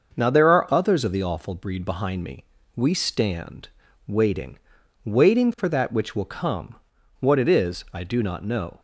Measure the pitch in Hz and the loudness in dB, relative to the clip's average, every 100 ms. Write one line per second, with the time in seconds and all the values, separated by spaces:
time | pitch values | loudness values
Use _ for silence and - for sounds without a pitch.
0 | _ - 120 147 160 175 - 151 190 175 | _ 0 4 6 6 6 4 0 2 0
1 | 113 95 92 82 - 90 104 92 90 87 | 0 -2 -2 -4 -6 -10 -6 -6 -6 -4
2 | 95 92 82 69 _ _ _ - 131 185 | -4 -4 -8 -12 _ _ _ -2 -2 0
3 | - - 107 85 - - - _ _ _ | -4 -2 -2 -2 -10 -16 -20 _ _ _
4 | - 104 110 85 65 58 _ _ _ _ | -4 2 2 0 -8 -16 _ _ _ _
5 | 110 107 170 233 240 - 180 147 120 113 | -2 4 4 6 0 0 -2 -2 0 -2
6 | 104 107 95 - 165 95 - - _ _ | -2 -6 -6 -6 -4 -4 -8 -20 _ _
7 | _ _ 127 143 127 170 90 90 - 87 | _ _ 2 2 4 2 0 -6 -12 -12
8 | 90 120 101 87 104 117 85 - | -4 -2 -2 -4 -4 -4 -6 -10